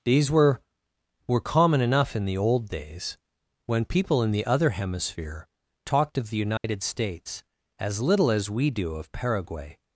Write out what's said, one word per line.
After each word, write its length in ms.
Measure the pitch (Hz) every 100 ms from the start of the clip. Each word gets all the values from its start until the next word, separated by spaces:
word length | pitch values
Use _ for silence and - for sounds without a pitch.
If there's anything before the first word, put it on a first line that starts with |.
These 280 | - 135 139
were 320 | 156 147 131 _ _ _ _ _ _ -
were 140 | 120
common 380 | - 156 170 147
enough 360 | 120 135 135
in 100 | 110
the 120 | 98 95
old 320 | 107 123 107
days, 480 | 80 73 85 - - _ _ _ _ -
when 180 | 113
people 380 | 117 180 190 139
in 80 | 110
the 140 | 104
other 260 | 110 135 160
hemisphere 760 | 113 98 90 - - 78 80 - _ _ _
talked 320 | - 139 151 -
of 140 | 113
the 100 | 107
United 420 | 104 110 110 98
States 600 | - - 110 85 - - _ _ _ _
as 220 | 104 104
little 300 | 131 196 143
as 180 | 107 101
we 220 | 107 147
do 240 | 107 85
of 160 | 80 -
Paraguay. 680 | - 123 107 87 80 73 - _